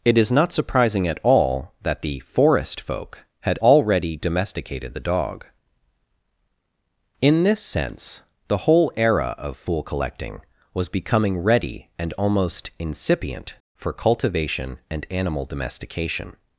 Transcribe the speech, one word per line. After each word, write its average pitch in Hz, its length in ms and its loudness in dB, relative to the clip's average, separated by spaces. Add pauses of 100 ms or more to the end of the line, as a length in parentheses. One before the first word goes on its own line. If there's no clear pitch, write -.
It 117 140 6
is 110 140 4
not 151 200 2
surprising 107 560 2
at 80 140 -4
all 73 520 2 (100)
that 78 180 -2
the 71 180 -4
"Forest 131 640 0
folk" - 440 -10 (160)
had 92 180 -2
already 104 600 4
domesticated 73 800 -4
the 73 80 -8
dog. 76 440 -4 (1800)
In 156 240 4
this 214 160 2
sense, - 600 -4 (260)
the 98 100 0
whole 160 380 4
era 90 420 2
of 71 180 -8
fool 80 260 -4
collecting 64 580 -6 (320)
was 90 160 -2
becoming 98 500 0
ready 90 580 0
and 85 180 -4
almost 101 640 -2
"incipient" - 760 -4 (220)
for 80 160 -6
cultivation 80 840 0 (120)
and 76 200 -4
animal 87 340 -2
domestication. - 880 -6 (240)